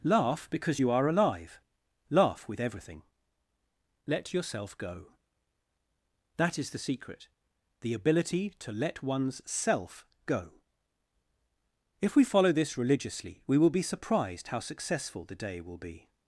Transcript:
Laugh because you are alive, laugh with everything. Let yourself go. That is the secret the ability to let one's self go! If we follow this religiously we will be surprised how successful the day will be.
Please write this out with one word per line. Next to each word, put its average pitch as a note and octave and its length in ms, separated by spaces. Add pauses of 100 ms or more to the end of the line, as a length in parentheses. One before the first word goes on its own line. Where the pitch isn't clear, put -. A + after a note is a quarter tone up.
Laugh D#3 460
because D#3 320
you B2+ 120
are C3 180
alive, C#3+ 500 (500)
laugh C#3+ 380
with G#2+ 140
everything. F#2+ 420 (1040)
Let D#3+ 260
yourself A#2 440
go. F2 300 (1300)
That E3+ 200
is C#3+ 140
the - 80
secret - 480 (540)
the A#2 120
ability E3 680
to - 140
let C3 300
one's C3 420
self - 600 (220)
go! F#2+ 280 (1500)
If G#3 160
we C#4 80
follow F#3 260
this D#3 260
religiously A#2+ 680
we C3+ 100
will D#3 140
be - 120
surprised B2+ 680
how A#2+ 100
successful - 640
the E2+ 140
day F#2 240
will E2+ 160
be. E2 320 (180)